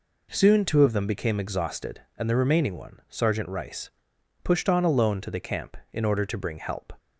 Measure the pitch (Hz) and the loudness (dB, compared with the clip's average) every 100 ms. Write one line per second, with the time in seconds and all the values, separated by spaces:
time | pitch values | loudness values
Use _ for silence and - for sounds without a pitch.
0 | _ _ _ - 196 214 190 151 139 110 | _ _ _ 4 6 6 4 4 6 4
1 | 101 104 117 104 95 95 82 - 58 - | -2 0 0 -2 -2 -2 -4 -6 -8 -10
2 | _ - 113 120 127 160 127 90 53 - | _ -6 -2 0 2 2 0 -6 -14 -18
3 | _ - 110 107 92 95 71 - - _ | _ 0 0 0 -4 -6 -8 -12 -14 _
4 | _ _ _ _ - 175 - 180 175 131 | _ _ _ _ -2 0 2 2 2 2
5 | 110 98 - 92 - 90 62 - - - | 2 0 -4 -8 -4 -6 -6 -14 -10 -4
6 | 110 101 101 104 90 78 - - - - | 0 0 -2 -4 -6 -6 -8 -8 -10 -20
7 | _ | _